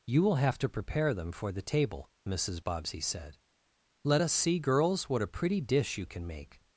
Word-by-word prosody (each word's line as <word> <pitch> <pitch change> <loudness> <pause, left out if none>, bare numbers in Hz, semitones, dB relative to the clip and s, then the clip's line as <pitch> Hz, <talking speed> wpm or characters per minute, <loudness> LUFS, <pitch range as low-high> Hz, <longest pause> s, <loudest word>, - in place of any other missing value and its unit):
"You 145 +8 +5
will 210 0 +4
have 135 -1 +2
to 135 - 0
prepare 150 +8 -1
them 85 -4 -6
for 100 +4 -6
the 100 +1 -6
table," 145 +8 -1 0.2
Missus 95 -2 -2
Bobbsey 85 -1 -5
said. - - -3 0.7
"Let 145 +3 +5
us 170 -3 +2
see, 170 +1 +4
girls, 155 +5 +2
what 125 -5 +1
a - - -6
pretty 180 +3 0
dish 140 -5 +1
you 100 - -5
can 85 0 -10
make." 75 -7 -13
130 Hz, 205 wpm, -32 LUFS, 95-150 Hz, 0.7 s, You